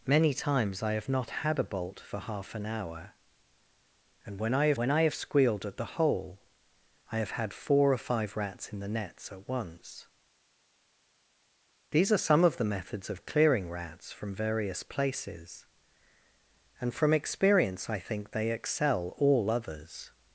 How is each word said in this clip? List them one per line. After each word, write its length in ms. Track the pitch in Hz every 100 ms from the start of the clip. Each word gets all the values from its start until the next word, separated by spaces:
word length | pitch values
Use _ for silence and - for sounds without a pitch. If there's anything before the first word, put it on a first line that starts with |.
Many 280 | - 151 160
times 480 | 131 147 139 104 95
I 120 | 107
have 160 | 107 107
not 200 | 131 123
had 300 | - 156 147
a 40 |
bolt 360 | 101 98 87 -
for 200 | - 104
half 360 | - 104 98
an 100 | 110
hour 480 | 104 113 87 82 98 _ _ _ _ _ _ _ _ _ _ _
and 160 | - 98
when 140 | 110
I 140 | 131 151
have 120 | 127
when 140 | 120
I 120 | 151
have 120 | 160
squealed 520 | - - 147 127 107 104
at 120 | -
the 140 | 117
hole 480 | - 160 98 87 90 _ _ _ _ _ _ _
I 60 | 113
have 120 | 107
had 220 | - 110
four 380 | - - 143 139
or 60 | 127
five 380 | - 120 107 -
Rats 340 | 101 - -
in 100 | 101
the 80 | 98
nets 440 | 110 98 - -
at 160 | 95 104
once. 600 | 127 90 82 - - - _ _ _ _ _ _ _ _ _ _ _ _ _ _ _ _ _ _
These 200 | 151 196
are 60 | 208
some 260 | - 156
of 140 | 175 -
the 60 | 107
methods 440 | 98 - 104 -
of 160 | 95 -
clearing 440 | 151 156 117 87
Rats 420 | 87 85 85 -
from 220 | - 104
various 480 | 98 110 110 104 -
places, 840 | - - 139 - - 87 82 - _ _ _ _ _ _ _ _ _ _ _ _
and 120 | 123
from 200 | - 151
experience 760 | 156 - - 196 202 107 92 -
I 100 | 104
think 320 | - 104 104
they 180 | 110 110
excel 640 | 113 - - 147 101 87 -
all 320 | 143 135 101
others. 640 | 120 117 78 76 - - _ _